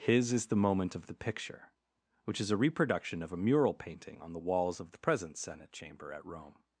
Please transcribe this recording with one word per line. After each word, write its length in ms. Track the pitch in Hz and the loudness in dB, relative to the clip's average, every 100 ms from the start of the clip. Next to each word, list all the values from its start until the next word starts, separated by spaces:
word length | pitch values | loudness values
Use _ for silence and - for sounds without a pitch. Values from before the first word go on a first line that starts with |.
His 320 | - 120 120 | 6 4 6
is 140 | 123 - | 0 2
the 80 | |
moment 400 | 104 101 95 92 | 4 4 4 0
of 100 | 90 | -4
the 80 | - | -12
picture, 600 | - 117 - - - - _ _ _ _ _ | -6 -4 -4 -10 -14 -20 _ _ _ _ _
which 160 | - 107 | -6 -4
is 80 | 104 | 0
a 80 | 104 | 2
reproduction 640 | 147 165 143 90 - 85 | 2 2 2 2 -2 -6
of 100 | 82 | -6
a 60 | 87 | 0
mural 380 | 101 147 123 | 4 4 4
painting 440 | - - 82 - 78 | 0 -10 -12 -14 -14
on 140 | 80 | -10
the 60 | 85 | -6
walls 400 | 85 90 90 87 | 0 2 2 -2
of 100 | 82 | -12
the 100 | - | -4
present 380 | - 143 82 73 | 0 0 -4 -10
Senate 340 | - 76 78 | -12 -12 -16
Chamber 400 | - 78 76 76 | -16 -16 -14 -12
at 140 | 73 | -12
Rome. 380 | 78 85 73 71 _ _ | -10 -12 -14 -20 _ _